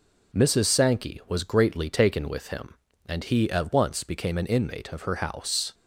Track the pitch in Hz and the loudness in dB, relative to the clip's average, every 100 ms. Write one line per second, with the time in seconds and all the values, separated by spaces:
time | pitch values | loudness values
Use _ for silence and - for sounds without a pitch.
0 | _ _ _ 92 139 135 104 - 131 120 | _ _ _ 2 4 4 2 4 4 2
1 | - - - 90 90 110 113 87 80 - | -4 -12 -6 -6 2 4 4 2 -4 4
2 | 104 87 73 67 - - - - _ _ | 4 2 -4 -6 -6 -10 -10 -18 _ _
3 | - 85 - 120 110 87 82 139 98 - | -6 -6 0 2 2 0 2 2 2 -2
4 | - 85 92 85 85 120 107 - - 90 | -8 -4 -2 -2 0 0 0 -6 -10 -8
5 | - 92 76 - - - - _ | -4 -4 -4 -6 -4 -4 -4 _